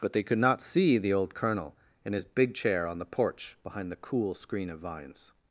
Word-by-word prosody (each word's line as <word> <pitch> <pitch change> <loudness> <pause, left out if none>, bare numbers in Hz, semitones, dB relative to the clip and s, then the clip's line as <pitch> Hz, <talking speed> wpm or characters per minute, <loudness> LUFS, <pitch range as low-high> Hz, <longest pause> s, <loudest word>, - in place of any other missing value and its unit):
But - - -2
they 105 - +2
could 115 +3 +1
not 130 +2 +5
see 175 -8 +5
the 100 -2 +1
old 95 -2 0
Colonel 100 -9 -2 0.3
in 100 - -5
his 100 -3 -2
big 130 -1 +2
chair 85 -3 +1
on 85 0 -6
the 90 - -7
porch 85 - -2
behind 95 -4 -8
the - - -7
cool 110 -8 -2
screen 95 -1 -6
of 80 - -12
vines. 80 -5 -12
100 Hz, 230 wpm, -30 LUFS, 90-115 Hz, 0.3 s, not